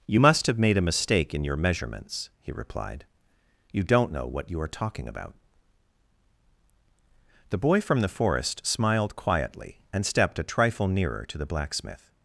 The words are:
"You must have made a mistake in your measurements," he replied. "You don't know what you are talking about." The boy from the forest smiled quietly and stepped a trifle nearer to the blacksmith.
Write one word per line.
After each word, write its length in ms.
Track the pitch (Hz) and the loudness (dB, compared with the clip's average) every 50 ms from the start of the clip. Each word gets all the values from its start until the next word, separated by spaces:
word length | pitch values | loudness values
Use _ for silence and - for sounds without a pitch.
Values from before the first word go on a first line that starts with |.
| _ | _
"You 120 | - 101 | 2 4
must 300 | 113 135 147 160 - - | 6 8 8 6 6 2
have 120 | - 120 110 | 0 2 4
made 180 | 113 110 104 | 4 4 4
a 60 | 98 | 4
mistake 520 | 90 85 80 - - - 113 90 76 - - | 4 2 0 -2 0 2 2 2 2 0 -2
in 100 | 76 73 | -4 -2
your 120 | 71 71 | -2 -2
measurements," 760 | 73 85 90 87 - - 57 - 98 98 - - - - - _ _ | 0 0 0 0 0 -4 -8 -10 -12 -12 -12 -12 -12 -12 -14 _ _
he 120 | _ - | _ -12
replied. 520 | 135 113 110 _ - 107 101 101 - - - _ _ _ _ _ _ _ _ _ _ _ _ _ | -10 -10 -12 _ -8 -8 -8 -8 -12 -14 -16 _ _ _ _ _ _ _ _ _ _ _ _ _
"You 100 | - 101 | -4 -4
don't 300 | 95 - 120 123 120 - | 2 4 4 4 4 2
know 140 | 82 69 62 | -2 -6 -6
what 240 | 64 62 73 - - | -4 -6 -8 -6 -6
you 120 | 87 80 | -6 -6
are 60 | 78 | -4
talking 400 | 80 - - 110 110 - - 65 | -6 -6 -6 -6 -6 -6 -8 -10
about." 280 | 58 - - - - - _ _ _ _ _ _ _ _ _ _ _ _ _ _ _ _ _ _ _ _ _ _ _ _ _ _ _ _ _ _ _ _ _ _ _ _ _ _ _ _ _ _ _ | -10 -10 -10 -12 -12 -16 _ _ _ _ _ _ _ _ _ _ _ _ _ _ _ _ _ _ _ _ _ _ _ _ _ _ _ _ _ _ _ _ _ _ _ _ _ _ _ _ _ _ _
The 80 | - | -4
boy 240 | 92 113 147 185 208 | 0 2 2 2 2
from 200 | 208 - 156 127 | 2 2 2 2
the 80 | 104 92 | 2 0
forest 560 | - - 120 101 71 64 65 - - - - | 0 0 2 2 2 2 -2 -4 -8 -6 -6
smiled 500 | - - - 113 110 110 110 107 104 - | -4 -2 0 2 2 2 2 0 -2 -4
quietly 680 | - - - 92 78 64 - - - - - - _ _ _ - | -4 0 0 2 2 0 -4 -6 -14 -16 -16 -18 _ _ _ -4
and 120 | 98 104 | -4 -2
stepped 340 | - - 123 101 - - - | 0 2 2 2 2 2 -6
a 40 | 82 | -6
trifle 440 | - - - 117 117 113 - 104 | -4 0 2 2 2 2 0 0
nearer 380 | 95 95 98 92 71 57 53 - | 2 2 2 0 0 -2 -6 -10
to 100 | - - | -10 -8
the 80 | 76 73 | -8 -6
blacksmith. 640 | 71 85 78 73 71 - - - 50 - - _ _ _ _ | -4 -4 -4 -4 -4 -6 -10 -10 -10 -16 -16 _ _ _ _